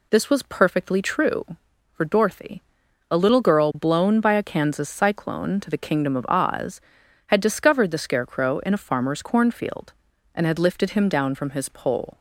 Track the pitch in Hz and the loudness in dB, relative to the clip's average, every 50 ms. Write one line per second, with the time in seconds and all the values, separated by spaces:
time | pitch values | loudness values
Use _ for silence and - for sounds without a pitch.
0 | _ _ - 226 - - 285 262 - _ - - 196 180 - 180 - - 180 196 | _ _ 0 0 2 2 -2 -2 -2 _ 2 2 2 2 2 -2 -4 -2 -4 -2
1 | 190 - - - 311 - - - - - 170 _ _ _ _ _ _ _ _ _ | -2 -4 -2 0 0 0 0 -2 -6 -8 -16 _ _ _ _ _ _ _ _ _
2 | 165 151 - 214 220 185 - - - - - 185 _ _ _ _ _ _ _ _ | -4 0 2 2 2 2 -2 -8 -16 -16 -16 -18 _ _ _ _ _ _ _ _
3 | _ _ 160 170 180 208 240 254 220 190 156 151 151 151 147 151 - 160 160 170 | _ _ 0 2 4 4 4 4 4 4 4 4 4 2 -2 -2 0 2 2 2
4 | 180 202 220 220 214 214 208 208 208 - - 160 147 151 147 - 147 - - - | 2 2 2 2 2 2 2 0 -2 -2 -2 0 0 0 -2 -4 -8 -8 -2 0
5 | 202 202 202 - - - - 160 165 - 185 202 - 170 151 147 - - 160 151 | 0 0 0 -2 -8 -10 -8 -6 -6 -4 -4 -4 -4 -6 -8 -8 -4 -2 -2 0
6 | 147 143 135 127 120 - - 185 160 - - - - - - - _ _ _ _ | 0 0 -2 -4 -2 0 0 0 2 0 0 -2 -2 -8 -10 -14 _ _ _ _
7 | _ _ _ _ _ - 214 202 190 214 - - - 302 302 262 214 170 160 151 | _ _ _ _ _ 0 2 2 2 0 -2 4 2 4 4 4 0 0 0 -6
8 | - - 143 123 123 - - - 131 131 139 165 - 190 202 202 - - 135 127 | -4 -2 -2 -2 -2 -4 -4 -2 -2 -2 -2 -2 -2 -4 -4 -4 -2 -2 -2 -2
9 | 123 135 143 - - - - 233 240 240 - - - - - - - - _ _ | 0 -2 -4 -6 -6 0 2 2 2 2 0 -4 -8 -8 -8 -10 -16 -18 _ _
10 | _ _ _ _ _ _ _ - 170 160 160 156 170 180 - - 202 185 - 214 | _ _ _ _ _ _ _ -2 -2 -2 0 2 0 0 2 0 -4 -2 0 0
11 | 202 196 170 143 139 135 135 - 143 139 135 143 135 - _ - - 143 120 - | 0 2 0 0 0 -2 -4 -4 -6 -6 -6 -8 -8 -8 _ -4 -2 -2 -2 -2
12 | - - - _ | -4 -8 -12 _